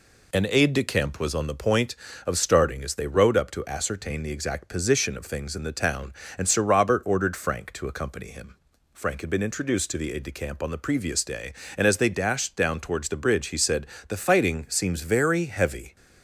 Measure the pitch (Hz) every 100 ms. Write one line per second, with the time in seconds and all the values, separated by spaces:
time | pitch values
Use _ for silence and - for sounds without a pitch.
0 | _ _ _ 95 101 131 143 135 - -
1 | 71 - 78 80 76 73 110 110 120 -
2 | - - - 87 - 87 76 65 69 -
3 | 73 82 107 110 71 - - 71 - 101
4 | - 76 78 73 76 71 - 90 92 135
5 | 87 65 - 73 71 - 78 78 85 67
6 | 67 - - - 92 - 104 98 101 123
7 | - 95 95 90 - 62 50 - 69 -
8 | 69 - - - - - _ _ _ -
9 | - 73 82 98 104 - 139 104 - 80
10 | 76 73 71 - 71 71 78 80 - 143
11 | 87 64 - 62 64 - - - 104 101
12 | 120 92 98 131 - - 82 82 - 85
13 | 76 76 127 95 - 92 - 73 73 -
14 | - 104 - 185 104 80 73 - 95 80
15 | 80 117 151 170 160 101 85 67 60 _
16 | _ _